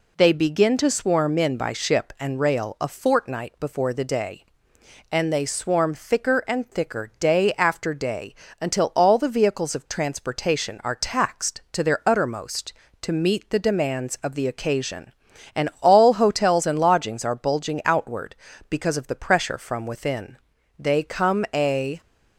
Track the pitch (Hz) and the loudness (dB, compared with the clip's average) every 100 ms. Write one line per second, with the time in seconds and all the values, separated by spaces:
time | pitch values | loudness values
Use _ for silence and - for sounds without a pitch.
0 | _ - 175 160 156 151 214 254 294 - | _ 4 4 4 0 4 2 4 0 0
1 | 190 170 151 160 156 123 117 117 - 139 | 0 2 2 0 0 -2 -6 -6 0 0
2 | - - 139 131 147 131 107 - 147 - | 0 -10 -6 0 0 0 -4 -6 -8 -2
3 | 262 262 - 123 120 _ 151 - 131 123 | 0 0 0 -8 -10 _ -8 -2 -2 -2
4 | 135 127 98 95 _ _ _ _ - - | -4 -4 -4 -10 _ _ _ _ -20 -20
5 | _ 165 165 151 143 - - 175 160 151 | _ -2 0 0 -2 -6 -2 0 0 -2
6 | - 233 - 262 - 247 240 - 165 113 | -2 -2 0 -2 0 -6 -4 -6 -6 -6
7 | 110 _ 156 170 202 - 175 - 165 147 | -10 _ 2 2 2 2 0 0 -8 -4
8 | 127 101 98 - - - 170 196 165 - | -6 -6 -12 -18 -20 -8 -4 0 0 4
9 | 180 226 285 226 208 196 160 135 _ - | 6 6 2 2 2 2 -6 -6 _ -4
10 | 147 131 - 127 180 151 - 107 120 123 | -4 -4 -8 -4 -2 -2 -4 -6 -6 -4
11 | - 254 - - - - _ - 156 147 | -4 -2 -4 -4 -8 -8 _ -4 -2 0
12 | - 220 139 110 - - - - _ _ | 0 0 -2 -6 -10 -10 -10 -20 _ _
13 | - 160 170 208 _ 214 220 196 139 131 | -4 0 0 0 _ -2 0 0 -2 -2
14 | 127 - 143 139 131 - 165 135 131 90 | -8 -8 -8 -4 -4 -2 -2 -2 -4 -10
15 | - _ _ - - - 151 _ 175 202 | -16 _ _ -20 -10 -4 -4 _ 6 8
16 | 233 208 220 - 202 175 160 151 170 180 | 8 6 2 4 2 2 0 2 4 4
17 | 107 113 117 120 139 151 147 151 - 165 | 0 -6 -4 -2 -2 -2 -2 -2 0 0
18 | - 113 - - - - - 151 170 147 | -2 -10 -10 -16 -20 -20 -8 -4 -2 -4
19 | - - - 185 - - - 120 113 117 | -6 -10 2 2 2 -8 -6 -6 -6 -6
20 | 147 127 95 - _ _ _ - 143 147 | -4 -4 -8 -18 _ _ _ -6 0 0
21 | 156 - 185 202 208 147 143 135 135 160 | -2 -2 0 0 -2 0 0 0 -4 -8
22 | _ _ _ | _ _ _